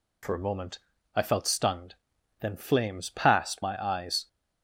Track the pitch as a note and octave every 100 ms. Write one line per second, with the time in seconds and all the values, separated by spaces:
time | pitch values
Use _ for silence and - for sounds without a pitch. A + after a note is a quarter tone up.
0 | _ _ - F2 G2 G2 F2+ - _ _
1 | _ A#2 - G#2 - - G2+ F2 F2+ -
2 | _ _ _ _ A2 F#2+ - C3 A2+ F#2
3 | - - C#3+ G2+ - - F#2+ F#2+ G#2 F#2
4 | F2+ - - _ _ _